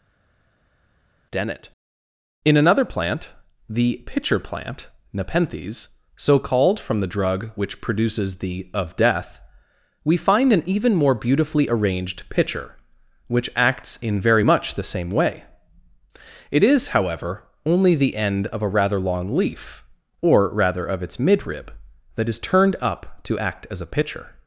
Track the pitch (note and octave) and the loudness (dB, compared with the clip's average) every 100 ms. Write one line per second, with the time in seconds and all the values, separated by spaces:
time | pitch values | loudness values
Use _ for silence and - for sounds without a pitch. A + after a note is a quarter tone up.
0 | _ _ _ _ _ _ _ _ _ _ | _ _ _ _ _ _ _ _ _ _
1 | _ _ _ F#2 G#2+ D#2+ - _ _ _ | _ _ _ -6 -4 -8 -14 _ _ _
2 | _ _ _ _ D3+ D3+ D#3 A3 B3 - | _ _ _ _ 2 4 6 4 0 -2
3 | E2+ C#3+ - - _ _ - A2 A#2+ - | -4 -4 -8 -20 _ _ -6 0 0 -2
4 | - - - G2 - F2 - B2 - _ | -6 -6 0 -2 -2 -10 -10 -12 -14 _
5 | _ G2+ F#2 F3+ F3 E2 F2 A#2+ - _ | _ -6 -2 0 -2 -4 -8 -10 -12 _
6 | _ - - C#3+ - B2+ D3+ G#3+ - A2 | _ -4 2 2 2 2 2 2 -2 -2
7 | F#2+ G2+ F#2 F#2+ A2 - G2+ - - G#2+ | -2 0 0 -2 -6 -6 -6 -4 -4 0
8 | A2+ A2 G2 F#2+ F#2 F2+ - G#2 E2+ - | 0 0 -4 -4 -6 -8 -6 -6 -6 2
9 | A#2 F#2 - - - _ _ _ _ _ | 2 2 -6 -20 -20 _ _ _ _ _
10 | D3+ F3 - G#3 C4+ F#3+ D#3+ G3+ A#3+ F#3+ | 0 2 2 2 4 2 2 0 2 2
11 | C#3+ A#2+ A#2+ C3+ D3+ D#3 C#3+ A#2 G2+ F#2 | 2 2 2 2 2 0 0 2 0 0
12 | F#2 - - - - - B1+ - _ _ | -6 -10 -4 -2 -2 -4 -10 -20 _ _
13 | _ _ _ A#2+ A#2+ - B2 - - - | _ _ _ -2 -2 0 0 0 -6 -4
14 | A2+ G#2 G#2+ A2 A2 E3 - - - F#2+ | -2 0 2 4 4 2 0 -6 -6 -6
15 | F2 G#2+ E3 - - - _ - _ _ | -2 0 -2 -4 -20 -20 _ -20 _ _
16 | _ - - - - D3 G#3+ C#4 - A#2 | _ -20 -20 -20 -2 2 4 4 2 -2
17 | F#2 - F2 G2 _ _ D#3 F3+ F#3+ D#3 | -2 -4 -6 -8 _ _ 0 4 4 4
18 | C#3 G#2+ G#2+ G2 G2+ G#2+ G#2 G2+ G2 G2 | 2 2 0 0 -2 -2 0 2 2 0
19 | F#2+ F2+ F#2 C#3 F#3+ D3+ - - - - | 0 -2 -2 -2 -2 -4 -18 -20 -20 -20
20 | _ _ E3+ A#2 G2+ G#2 F#2 F2+ E2+ F2+ | _ _ 4 4 4 2 0 0 -4 -4
21 | F2+ - D3 G3+ - C#2+ - - - - | -6 -2 2 2 0 -10 -12 -18 -20 -20
22 | _ - A2+ A2 - F#3 G3 - A#2 F2 | _ -4 -4 -4 0 4 4 2 -4 -4
23 | - - - G#2 G2+ - - F#2 E2+ - | -12 -14 -4 -2 -2 -6 -12 -10 -4 -4
24 | - - - - | -4 -8 -16 -20